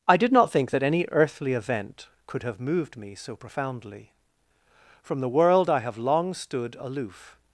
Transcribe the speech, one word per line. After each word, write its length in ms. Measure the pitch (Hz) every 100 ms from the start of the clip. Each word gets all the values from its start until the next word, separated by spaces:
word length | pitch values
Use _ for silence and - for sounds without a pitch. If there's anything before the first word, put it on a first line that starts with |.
| -
I 100 | 180
did 140 | 240
not 200 | 254 220
think 200 | 156 127
that 120 | 147
any 240 | 139 170 -
earthly 400 | 147 151 - 139
event 560 | 123 110 113 98 - - _ -
could 160 | 131
have 180 | 120 101
moved 360 | 127 175 143 120
me 180 | 101
so 220 | 101 - 110
profoundly. 720 | 113 - 135 123 101 101 92 _ _ _ _ _ _ _ _ _
From 180 | - 143
the 80 | 131
world 400 | 135 170 185 175
I 120 | 143
have 180 | 117 113
long 360 | 123 156 180
stood 420 | 180 - 135 120 -
aloof. 580 | 131 139 110 - - _ _